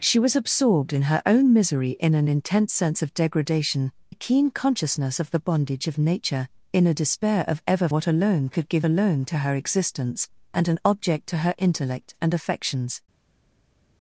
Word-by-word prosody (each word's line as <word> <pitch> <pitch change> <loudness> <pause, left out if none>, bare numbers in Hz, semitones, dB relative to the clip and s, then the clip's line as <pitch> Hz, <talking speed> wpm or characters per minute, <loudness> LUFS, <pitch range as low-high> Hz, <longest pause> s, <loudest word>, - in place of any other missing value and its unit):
She - - +5
was 250 +2 +3
absorbed 225 - +2
in 140 -1 +1
her 155 +2 +1
own 245 +5 +6
misery 150 - +2
in 160 +3 +1
an 150 -1 +2
intense 175 +9 +1
sense 165 -3 0
of 150 - -5
degradation, 155 -4 0 0.2
a - - -22
keen 265 +8 +1
consciousness 155 - -1
of 160 -3 -4
the 165 - 0
bondage 145 -4 -2
of 155 -2 -4
nature, 150 -5 -1 0.2
in 185 -1 +4
a 170 - +4
despair 180 +5 0
of 160 +1 -3
ever 185 -2 +2
what 155 +3 -1
alone 165 -4 +2
could 155 +3 -4
give 165 -1 0
alone 165 -4 +1
to 155 +4 -4
her 140 -1 -1
existence, 135 -4 -2 0.3
and 170 - 0
an 165 -1 0
object 190 -7 0
to 175 - -3
her 175 +3 0
intellect 150 -9 -2
and 165 +1 0
affections. 130 -6 -3
160 Hz, 180 wpm, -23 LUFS, 145-185 Hz, 0.3 s, own